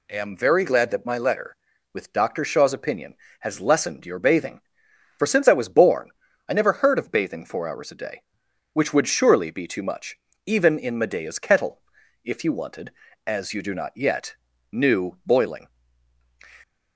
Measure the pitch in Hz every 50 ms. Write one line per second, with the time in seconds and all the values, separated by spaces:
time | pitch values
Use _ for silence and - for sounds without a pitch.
0 | _ - 98 104 104 104 95 82 120 135 165 185 190 160 127 120 120 117 107 98
1 | - 123 123 120 120 131 110 - - - - _ _ _ _ _ _ _ _ 92
2 | - - - 101 107 117 - 160 147 - - 160 143 135 127 - - 151 123 82
3 | 69 71 - _ _ - _ _ - 110 98 87 92 117 151 156 - - 78 65
4 | 80 85 90 92 90 135 165 156 - - - - _ _ _ _ _ _ _ _
5 | _ _ _ _ 143 - - 277 277 247 190 139 113 95 90 143 180 170 95 62
6 | - - _ _ _ _ _ _ _ - 156 202 208 175 180 - - 285 269 180
7 | 123 - - 107 98 87 - 82 - - - 92 82 80 71 60 73 - 85 73
8 | - - - - _ _ _ _ _ _ _ _ _ _ _ 151 156 - - 143
9 | 131 - - - 254 254 175 110 87 80 80 95 87 - - 107 95 95 - -
10 | - - - _ _ _ _ _ _ - 220 208 170 160 156 147 - 123 117 117
11 | 113 101 95 87 80 78 - - - - - - - - - _ _ _ _ _
12 | _ _ _ _ _ 117 117 - - 165 131 87 76 - - 78 80 - _ _
13 | - _ _ _ _ - 110 101 95 - - 101 87 101 95 87 76 - _ 110
14 | 135 127 78 62 - - - _ _ _ _ _ _ _ - 117 139 139 117 95
15 | 92 90 - _ _ - 123 131 113 87 73 - - _ _ _ _ _ _ _
16 | _ _ _ _ _ _ _ _ - - - - - _ _ _ _ _ _